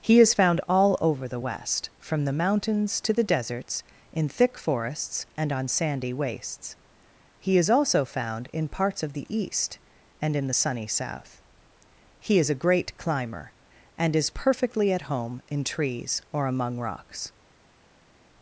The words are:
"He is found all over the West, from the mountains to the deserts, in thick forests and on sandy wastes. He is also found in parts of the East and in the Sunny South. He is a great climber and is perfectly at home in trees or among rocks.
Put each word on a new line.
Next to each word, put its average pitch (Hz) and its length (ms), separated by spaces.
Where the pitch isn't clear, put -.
"He 233 160
is 226 140
found 175 340
all 190 320
over 135 280
the 123 120
West, - 520
from 151 240
the 139 80
mountains 208 680
to - 100
the 220 120
deserts, 127 600
in 156 160
thick - 280
forests 127 680
and 156 140
on 131 160
sandy 131 460
wastes. 127 640
He 190 200
is 170 120
also 214 360
found 117 480
in 156 160
parts - 340
of 147 80
the 143 240
East - 420
and 151 160
in 139 100
the 131 60
Sunny 123 360
South. - 540
He 208 180
is 143 120
a 143 60
great 175 420
climber 120 560
and 160 180
is 151 140
perfectly 220 680
at 180 100
home 123 440
in 143 160
trees 127 580
or 143 140
among 127 300
rocks. - 540